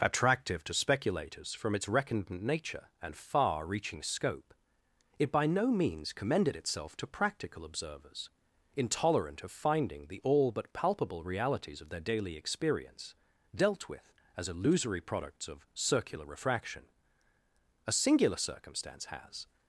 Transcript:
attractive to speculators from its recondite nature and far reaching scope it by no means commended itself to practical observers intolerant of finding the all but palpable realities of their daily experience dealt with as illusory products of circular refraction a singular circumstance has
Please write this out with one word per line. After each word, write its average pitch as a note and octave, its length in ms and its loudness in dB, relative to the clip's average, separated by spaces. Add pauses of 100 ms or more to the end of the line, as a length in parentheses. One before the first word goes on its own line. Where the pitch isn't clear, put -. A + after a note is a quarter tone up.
attractive A2 600 4
to - 100 -6
speculators F#2+ 800 0
from G#2 220 0
its G2+ 120 -2
recondite G#2 540 0
nature C#3+ 440 -2 (180)
and E2 120 -8
far F2 520 2
reaching F#2+ 340 -4
scope - 540 -4 (640)
it D3 120 2
by D3 140 4
no F#3 220 4
means B2+ 440 2
commended D3+ 440 2
itself D#2+ 420 -6
to - 100 -6
practical - 560 -4
observers D2+ 680 -10 (460)
intolerant A#2+ 680 2
of F#2+ 80 -12
finding G2+ 560 0
the F2+ 160 -12
all C3+ 300 6
but G#2+ 180 -6
palpable F2 540 -2
realities F#2 560 -2
of D2+ 80 -16
their E2+ 100 -8
daily F#2+ 380 -2
experience D#2 760 -4 (400)
dealt G3 360 0
with - 240 -14 (240)
as E2+ 100 -4
illusory G2 540 2
products D#2+ 480 -6
of C#2+ 240 -14
circular - 520 -2
refraction A2 600 -4 (1000)
a A2+ 60 -2
singular A3 460 4
circumstance - 680 -8
has - 400 -12 (220)